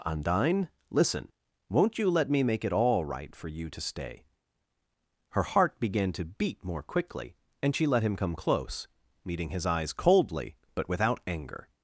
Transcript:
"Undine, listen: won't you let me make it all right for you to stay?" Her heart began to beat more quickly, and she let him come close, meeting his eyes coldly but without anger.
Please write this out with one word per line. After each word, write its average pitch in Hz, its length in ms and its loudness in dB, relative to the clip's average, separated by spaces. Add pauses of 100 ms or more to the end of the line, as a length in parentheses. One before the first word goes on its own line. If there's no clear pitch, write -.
"Undine, 92 640 0 (200)
listen: - 400 0 (400)
won't 165 280 2
you 208 120 2
let 165 200 2
me 139 140 2
make 110 200 2
it 95 100 0
all 104 320 2
right 69 300 -6
for - 120 -10
you 80 220 -6
to - 120 -12
stay?" 60 440 -10 (1040)
Her 98 140 0
heart - 360 2
began 98 340 0
to 87 120 -6
beat 104 380 -4
more 85 200 -4
quickly, - 520 -6 (280)
and 139 120 2
she 160 120 2
let 123 160 4
him 104 120 2
come 87 200 0
close, - 540 -2 (360)
meeting 85 260 -4
his 87 160 -4
eyes 82 280 0
coldly 95 600 2 (200)
but - 120 -2
without 107 380 0
anger. 80 440 -8 (140)